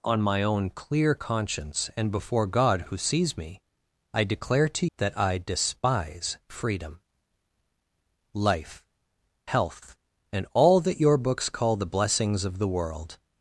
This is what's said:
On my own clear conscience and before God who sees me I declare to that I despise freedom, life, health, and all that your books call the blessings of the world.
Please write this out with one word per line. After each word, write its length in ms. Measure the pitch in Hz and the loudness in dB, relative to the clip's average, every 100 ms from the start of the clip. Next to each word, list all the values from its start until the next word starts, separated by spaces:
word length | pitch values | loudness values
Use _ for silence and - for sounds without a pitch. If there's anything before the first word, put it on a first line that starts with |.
On 160 | 117 113 | 0 2
my 220 | 104 98 | 2 2
own 300 | 104 104 95 | 2 2 -2
clear 420 | - - 147 151 | -6 -4 0 2
conscience 760 | 143 - 113 104 - 76 - - | 0 -2 -2 -2 -4 -6 -6 -6
and 160 | - 107 | -2 -2
before 360 | 98 - 120 101 | -2 0 0 2
God 380 | 120 127 95 82 | 2 4 2 -2
who 80 | 95 | -6
sees 400 | - 156 170 - | -2 0 0 -4
me 240 | 82 92 _ _ _ _ _ | -12 -14 _ _ _ _ _
I 80 | 110 | -2
declare 440 | 101 110 - 131 151 | 0 -2 0 2 2
to 200 | - 175 - | 0 -4 0
that 200 | 101 107 | -4 0
I 200 | 98 92 | 0 0
despise 1000 | 87 90 - - 127 120 78 82 - - _ | -2 -2 -4 0 0 0 -4 -8 -10 -10 _
freedom, 540 | - 120 98 78 78 _ _ _ _ _ _ _ _ _ _ _ _ _ | -6 -4 -4 -6 -14 _ _ _ _ _ _ _ _ _ _ _ _ _
life, 540 | 104 101 85 - - _ _ _ _ _ _ - | 0 0 0 -4 -20 _ _ _ _ _ _ -2
health, 500 | 131 85 - - - _ _ _ | 0 0 -6 -20 -20 _ _ _
and 140 | 101 95 | -6 -2
all 260 | 113 160 185 | 4 6 6
that 220 | 165 - | 2 2
your 160 | 147 147 | 4 4
books 320 | 127 131 - | 2 -2 -4
call 260 | - 113 107 | -2 0 0
the 100 | 92 | 0
blessings 600 | 95 107 - 107 101 95 | 0 0 0 0 0 -2
of 140 | 92 | -2
the 80 | 101 | -2
world. 500 | 90 82 78 80 - _ _ | 0 -4 -6 -12 -18 _ _